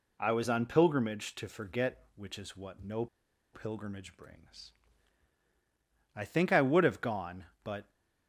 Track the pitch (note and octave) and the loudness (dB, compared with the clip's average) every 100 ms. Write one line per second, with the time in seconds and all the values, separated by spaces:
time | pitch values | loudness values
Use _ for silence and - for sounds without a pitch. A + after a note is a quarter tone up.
0 | _ _ G#2 A2+ A#2 A#2 A#2 D#3 E3+ C#3+ | _ _ 0 0 0 0 4 6 6 4
1 | A2 G#2 - - G#2+ - G2+ B2 B2+ - | 0 -4 -8 -10 -12 -10 -6 -2 -2 -4
2 | _ - G2+ - F#2 - F#2+ F#2+ G2 A2 | _ -16 -12 -12 -12 -12 -14 -12 -8 -6
3 | A#2+ _ _ _ _ - A2 A2 G2+ F#2+ | -6 _ _ _ _ -12 -8 -8 -10 -12
4 | F#2 - D2+ E2 D#2+ - - _ _ _ | -14 -20 -20 -20 -20 -20 -20 _ _ _
5 | _ _ _ _ _ _ _ _ _ _ | _ _ _ _ _ _ _ _ _ _
6 | _ G#2 G#2 D#3+ F3+ F3+ C3 E3 D#3+ G2 | _ -12 -2 0 4 6 6 6 4 2
7 | B2 G#2 F2 F2+ E2 _ - G2+ - _ | -4 -4 -6 -10 -16 _ -8 -8 -10 _
8 | _ _ | _ _